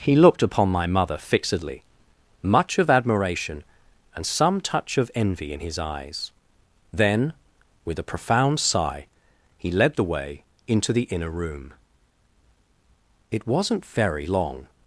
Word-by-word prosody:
He 140 -2 +4
looked 170 +3 +8
upon 100 -3 +3
my 90 -2 0
mother 90 0 +1
fixedly, - - -2 0.6
much 110 - +3
of 185 -5 +4
admiration 100 - +2 0.5
and - - -7
some 190 +3 +3
touch 155 -6 -3
of 125 -3 +1
envy 95 -10 -2
in 70 - -10
his 85 0 -7
eyes; 75 -4 -7 0.6
then, 110 +8 +2 0.5
with - - -6
a - - -4
profound 135 +6 +1
sigh, 140 - 0 0.5
he - - -6
led - - +3
the - - +2
way 70 +1 -6 0.2
into 110 +1 +2
the 120 +1 0
inner 85 -3 -5
room. 75 -6 -8 1.6
It 110 0 -5
wasn't 195 - 0
very 90 -10 -2
long. 70 -9 -2
100 Hz, 135 wpm, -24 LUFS, 80-130 Hz, 1.6 s, looked